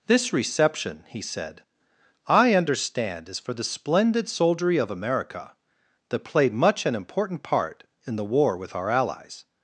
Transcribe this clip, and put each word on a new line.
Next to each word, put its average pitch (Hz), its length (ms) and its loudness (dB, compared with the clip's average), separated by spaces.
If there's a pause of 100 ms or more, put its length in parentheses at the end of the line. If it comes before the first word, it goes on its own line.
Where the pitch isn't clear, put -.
"This 240 260 4
reception," 131 760 0
he 110 120 -10
said, - 420 -10 (640)
"I 220 280 4
understand 117 720 -2
is 95 100 -12
for - 140 -8
the 113 120 -6
splendid 220 680 0
soldiery 170 480 2
of 110 120 0
America 104 680 -6 (520)
that 117 160 -4
played 135 300 2
much 170 320 2
an 127 100 0
important 180 460 -6
part 85 420 -2 (220)
in 117 100 -4
the 104 80 -4
war 113 320 2
with 90 180 -10
our 95 160 -4
Allies." 117 540 -4 (200)